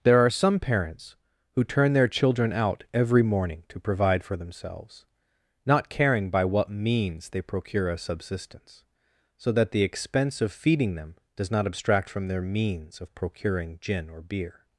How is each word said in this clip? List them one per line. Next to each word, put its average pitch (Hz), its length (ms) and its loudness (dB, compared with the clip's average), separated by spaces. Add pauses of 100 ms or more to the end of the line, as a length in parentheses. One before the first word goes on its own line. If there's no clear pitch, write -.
There 123 220 8
are 120 60 4
some 196 280 2
parents 92 560 -4 (380)
who 127 100 0
turn 143 300 2
their 131 140 6
children 120 440 2
out 104 400 -2
every 120 300 4
morning 92 480 0
to - 100 -14
provide 95 440 0
for - 120 -6
themselves, 87 720 -14 (580)
not 139 260 2
caring 117 420 0
by 92 120 2
what 95 280 0
means 104 580 -2
they 95 120 -6
procure 95 460 -4
a 85 120 -4
subsistence, - 840 -10 (540)
so - 140 -2
that 110 180 2
the 104 140 0
expense 135 580 -4
of 110 100 0
feeding 139 440 0
them 80 220 -14 (180)
does 98 160 -4
not 107 140 0
abstract 98 420 -2
from 95 220 -6
their 92 120 -4
means 92 600 -4
of - 120 -14
procuring 87 680 -6
gin 85 280 -4
or 82 120 -16
beer. 90 420 -8 (160)